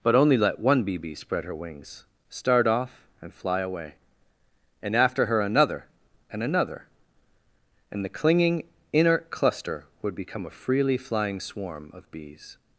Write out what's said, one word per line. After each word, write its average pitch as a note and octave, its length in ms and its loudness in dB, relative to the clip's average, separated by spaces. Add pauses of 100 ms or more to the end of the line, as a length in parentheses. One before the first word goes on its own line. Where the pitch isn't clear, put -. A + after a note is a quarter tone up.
But A#2 120 4
only C#3 220 6
let G#2 220 2
one B2+ 240 2
bee F#2 140 -2
bee D#2+ 180 -10
spread E2+ 300 -6
her F2+ 100 -6
wings, D#2 500 -12 (240)
start B2 360 2
off, A#2+ 400 0 (160)
and E2+ 120 -14
fly F#2 280 -2
away, F2 340 -6 (840)
and G#2 140 -2
after B2 320 4
her A2 140 2
another, G#2 440 0 (460)
and G#2+ 100 -6
another, A#2+ 460 -4 (1040)
and G2+ 120 -4
the F#2+ 60 -6
clinging, E3+ 540 2 (280)
inert E3 380 2
cluster - 560 -2 (160)
would G2+ 140 -4
become F#2+ 300 -8
a D#2 120 -14
freely C3+ 400 0
flying G#2 420 -4
swarm E2 520 -10
of - 200 -18
bees. D2+ 480 -14 (180)